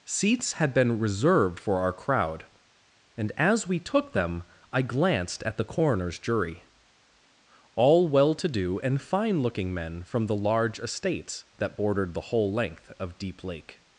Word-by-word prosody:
Seats 235 Hz, +6 st, +1 dB
had 155 Hz, -5 st, 0 dB
been 120 Hz, -3 st, +3 dB
reserved 105 Hz, -, +3 dB
for 95 Hz, -3 st, 0 dB
our 90 Hz, 0 st, 0 dB
crowd, 80 Hz, -3 st, -1 dB, 0.7 s
and 105 Hz, -3 st, -4 dB
as 200 Hz, +6 st, +3 dB
we 185 Hz, -2 st, 0 dB
took 280 Hz, -, -1 dB
them 85 Hz, 0 st, -1 dB, 0.3 s
I 130 Hz, -, +3 dB
glanced 130 Hz, -, 0 dB
at 110 Hz, -1 st, -4 dB
the 115 Hz, -, -1 dB
coroner's 105 Hz, -, 0 dB
jury. 90 Hz, -4 st, -2 dB, 1.1 s
All 165 Hz, +6 st, +6 dB
well 140 Hz, +1 st, +5 dB
to 155 Hz, +4 st, -2 dB
do 95 Hz, -, -2 dB
and 135 Hz, +1 st, 0 dB
fine 190 Hz, -, 0 dB
looking 105 Hz, -6 st, -3 dB
men 85 Hz, 0 st, -7 dB
from 110 Hz, +4 st, -2 dB
the 110 Hz, 0 st, -1 dB
large 110 Hz, +2 st, 0 dB
estates -, -, -5 dB
that -, -, -4 dB
bordered 100 Hz, -4 st, -1 dB
the -, -, -7 dB
whole 110 Hz, -4 st, +1 dB
length 115 Hz, 0 st, -4 dB
of 95 Hz, -1 st, -9 dB
Deep 95 Hz, -2 st, -10 dB
Lake. 85 Hz, -5 st, -11 dB
110 Hz, 165 wpm, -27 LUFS, 95-150 Hz, 1.1 s, All